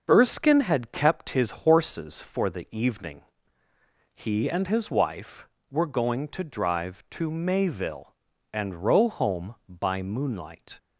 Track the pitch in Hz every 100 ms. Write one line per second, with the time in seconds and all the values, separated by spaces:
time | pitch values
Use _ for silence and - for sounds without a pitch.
0 | - 165 240 - 302 294 214 143 123 -
1 | 151 - - 135 117 - - 160 - -
2 | 78 - - - 101 90 80 110 123 104
3 | 82 71 _ _ _ _ _ _ _ _
4 | _ _ 113 104 143 180 190 226 - 113
5 | 80 82 - - - _ _ 139 165 127
6 | 120 120 147 - 165 - 90 85 87 92
7 | _ - 165 160 175 190 190 104 87 71
8 | 71 _ _ _ _ 107 101 85 98 165
9 | 233 - 120 90 90 - _ 90 95 95
10 | 95 113 143 101 78 82 - - _